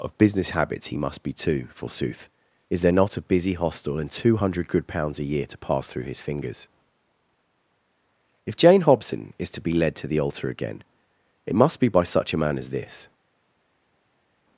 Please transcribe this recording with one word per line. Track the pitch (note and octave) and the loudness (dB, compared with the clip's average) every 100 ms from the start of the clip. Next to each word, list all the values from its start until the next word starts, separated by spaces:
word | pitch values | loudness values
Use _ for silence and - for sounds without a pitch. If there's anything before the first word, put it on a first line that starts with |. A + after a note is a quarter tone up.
Of | - - | -12 4
business | G#2+ G2+ E2+ | 4 4 -2
habits | E2+ D2+ - - | -2 -2 -4 -8
he | |
must | C#2+ C#2+ - | -6 -6 -6
be, | D2+ | -10
too, | - - D2 B1 | -4 -2 -2 -4
forsooth, | - B1 - B1+ - - _ _ _ _ | -12 -12 -6 -6 -6 -20 _ _ _ _
is | F2+ | 2
there | F2 | 4
not | F#2 G2 - | 4 2 -2
a | |
busy | - F#2 F2+ | 0 0 0
hostel | F2 E2+ - D2+ D2 | -2 -2 -2 -6 -4
and | D2 | -6
two | - A#2 A2 | 0 2 2
hundred | G2 F2 E2 | 0 -2 0
good | F2 - | -2 0
pounds | F2 D2+ D2 | -4 -4 -4
a | |
year | C#2+ D2 C#2 | -4 -4 -6
to | - | -12
pass | - C#2+ - | -4 -4 -2
through | C2+ | -10
his | B1+ B1+ | -10 -8
fingers? | - D2 C2+ A1 - _ _ _ _ _ _ _ _ _ _ _ _ _ _ _ _ _ - | -8 -6 -8 -10 -16 _ _ _ _ _ _ _ _ _ _ _ _ _ _ _ _ _ -12
If | - | 6
Jane | E3+ F#3+ | 8 8
Hobson | D#3 B2 - A1 G#1+ - | 6 4 2 -8 -10 -10
is | F2 | -10
to | - | -4
be | E2+ | 0
led | E2 D#2+ - | 2 2 -2
to | C#2 | -2
the | D2+ | -2
altar | C#2+ - C2 | -2 -4 -8
again | B1 A1 G1+ - _ _ _ _ _ - | -6 -8 -8 -18 _ _ _ _ _ -2
it | G2+ | 4
must | C#3+ - | 4 6
be | B2 | 4
by | F2+ | 4
such | F2 - - | 4 0 0
a | E2 | -2
man | D2+ C#2 | 0 -2
as | B1+ | -4
this. | C2+ - - - _ _ _ _ _ _ _ _ _ _ _ _ _ _ | -8 -8 -14 -16 _ _ _ _ _ _ _ _ _ _ _ _ _ _